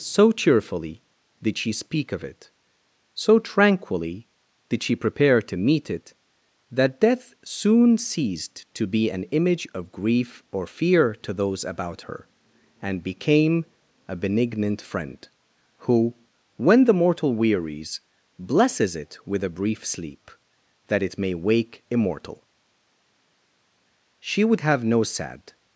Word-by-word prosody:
So 210 Hz, +2 st, +5 dB
cheerfully 90 Hz, -, 0 dB, 0.4 s
did 110 Hz, -, -1 dB
she 115 Hz, -, -2 dB
speak 145 Hz, +6 st, -4 dB
of -, -, -6 dB
it, -, -, -15 dB, 0.6 s
so 220 Hz, +1 st, +5 dB
tranquilly 180 Hz, -, +1 dB, 0.4 s
did -, -, -3 dB
she -, -, -2 dB
prepare 130 Hz, -6 st, +4 dB
to -, -, -9 dB
meet 145 Hz, -, +1 dB
it, -, -, -9 dB, 0.6 s
that 130 Hz, +1 st, +1 dB
death 245 Hz, +2 st, +2 dB
soon 230 Hz, +2 st, +5 dB
ceased 155 Hz, -, -4 dB
to 110 Hz, -, -3 dB
be 110 Hz, +3 st, 0 dB
an 95 Hz, 0 st, -6 dB
image 170 Hz, +5 st, 0 dB
of 90 Hz, -1 st, -10 dB
grief 120 Hz, +6 st, -2 dB
or 95 Hz, -2 st, -5 dB
fear 160 Hz, -, +2 dB
to 105 Hz, -, -6 dB
those 95 Hz, -1 st, -3 dB
about 85 Hz, -3 st, -8 dB
her, -, -, -14 dB, 0.5 s
and 95 Hz, -3 st, -5 dB
became 155 Hz, -, +2 dB, 0.4 s
a 95 Hz, -, -8 dB
benignant 105 Hz, +2 st, -1 dB
friend, 70 Hz, -7 st, -9 dB, 0.5 s
who, 115 Hz, -1 st, +2 dB, 0.5 s
when 225 Hz, +9 st, +7 dB
the 230 Hz, -3 st, +6 dB
mortal 170 Hz, -5 st, +2 dB
wearies, 85 Hz, -9 st, -2 dB, 0.4 s
blesses 95 Hz, -, +2 dB
it 75 Hz, -2 st, -12 dB
with 100 Hz, 0 st, -4 dB
a 95 Hz, -, -2 dB
brief 100 Hz, +6 st, -4 dB
sleep, 75 Hz, -6 st, -7 dB, 0.6 s
that 100 Hz, -1 st, +1 dB
it 95 Hz, -1 st, -4 dB
may 95 Hz, -2 st, -2 dB
wake 110 Hz, +6 st, -1 dB
immortal. 110 Hz, -, -3 dB, 1.8 s
She 205 Hz, -, 0 dB
would 220 Hz, -6 st, +3 dB
have 145 Hz, -5 st, +2 dB
no 115 Hz, 0 st, +3 dB
sad -, -, -7 dB
115 Hz, 135 wpm, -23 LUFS, -, 1.8 s, when